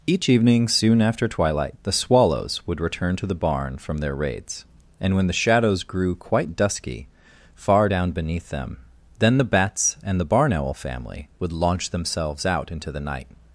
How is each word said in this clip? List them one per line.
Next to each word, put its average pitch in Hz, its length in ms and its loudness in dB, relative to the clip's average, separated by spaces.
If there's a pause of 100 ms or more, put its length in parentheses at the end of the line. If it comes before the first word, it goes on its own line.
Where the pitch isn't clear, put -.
Each 180 220 0
evening 117 380 6
soon 113 320 4
after 113 280 2
twilight 78 560 -2
the 101 80 -4
swallows 95 720 2
would 80 160 -4
return 90 360 -2
to 104 100 -6
the 92 80 -2
barn 69 420 -2
from 76 220 -6
their 73 160 -4
raids, 69 500 -6 (340)
and 95 160 0
when 95 120 2
the 90 60 -2
shadows 113 500 2
grew 92 320 -2
quite 101 400 -4
dusky, 64 520 -4 (460)
far 104 340 2
down 90 280 0
beneath 82 360 -6
them, 67 280 -8 (420)
then 120 200 4
the 139 60 4
bats - 600 0
and 95 160 0
the 85 60 0
barn 117 280 2
owl 69 200 -2
family 62 560 -10 (100)
would 85 140 -4
launch 87 380 0
themselves 80 520 -4
out 87 280 -2
into 80 200 -8
the 71 80 -6
night. 69 280 -8 (260)